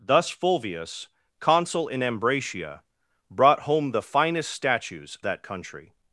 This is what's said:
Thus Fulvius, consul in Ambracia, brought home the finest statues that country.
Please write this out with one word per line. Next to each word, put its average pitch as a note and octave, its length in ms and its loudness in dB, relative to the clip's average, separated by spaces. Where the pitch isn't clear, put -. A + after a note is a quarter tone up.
Thus C#3 280 4
Fulvius, A2 760 -4
consul E3 480 2
in C3 120 -6
Ambracia, A#2 800 -2
brought B2+ 320 6
home D3 300 0
the A2+ 100 0
finest D#3+ 520 0
statues G2 720 -4
that F#2+ 200 -4
country. D#2+ 500 -12